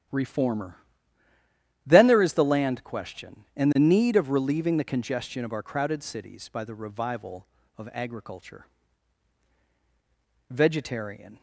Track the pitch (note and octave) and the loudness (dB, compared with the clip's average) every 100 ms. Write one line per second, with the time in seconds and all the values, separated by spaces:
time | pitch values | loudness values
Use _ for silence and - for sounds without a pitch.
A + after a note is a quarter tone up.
0 | _ C#3 C3 - B2+ G#2+ F#2 F2 _ _ | _ -6 -4 -2 -2 -2 -8 -16 _ _
1 | _ _ _ _ _ _ _ _ C3+ E3+ | _ _ _ _ _ _ _ _ 8 8
2 | A#3+ A3+ F3+ - C#3+ C#3+ C#3 B2 - A2 | 10 6 4 2 2 2 0 -4 -8 -10
3 | F2+ - F#2 - _ - C#3+ C#3+ D3+ F#3+ | -10 -16 -18 -20 _ 0 2 6 6 6
4 | A#3+ G#3 C3+ C#3 C3+ D#3 E3 D#3+ C#3+ B2+ | 4 2 2 -2 0 -2 0 -2 -2 -4
5 | A2+ B2+ - C3 A#2 A2 - C#3+ D3 D3+ | -4 -8 -6 -10 -8 -8 -6 -6 -4 -6
6 | - A2 G2 F#2+ - A#2 A2 G#2+ G#2+ G#2 | -8 -12 -14 -18 -12 -10 -10 -10 -12 -6
7 | A#2+ A#2+ G#2 F2+ _ _ _ - A2 A#2+ | -6 -6 -10 -14 _ _ _ -16 -12 -10
8 | B2 A#2 - F#2 - - - _ _ _ | -10 -10 -14 -16 -16 -20 -20 _ _ _
9 | _ _ _ _ _ _ _ _ _ _ | _ _ _ _ _ _ _ _ _ _
10 | _ _ _ _ _ B2 D#3+ D#3 - A#2+ | _ _ _ _ _ 0 2 2 -6 -8
11 | G#2 G#2 G2+ A2 | -8 -12 -20 -20